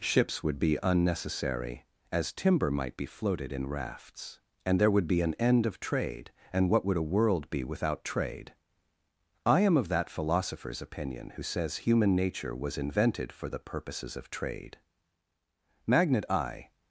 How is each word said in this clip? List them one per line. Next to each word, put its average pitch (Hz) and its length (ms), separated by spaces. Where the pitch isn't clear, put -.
Ships - 400
would 73 140
be 78 240
unnecessary, 76 1040
as 85 220
timber 151 380
might 67 260
be 71 80
floated 71 480
in 67 140
rafts, - 720
and 92 160
there 107 80
would 101 160
be 85 160
an 82 140
end 120 320
of 101 120
trade, 67 520
and 95 200
what 110 120
would 92 140
a 78 140
world 98 400
be 69 120
without 76 400
trade? 58 500
I 139 160
am 190 160
of 98 120
that 85 200
philosopher's 80 720
opinion 64 540
who - 80
says - 340
human 110 380
nature 92 400
was 69 240
invented 71 520
for - 160
the 65 120
purposes - 580
of 64 140
trade. 57 480
Magnet, 131 460
I 64 400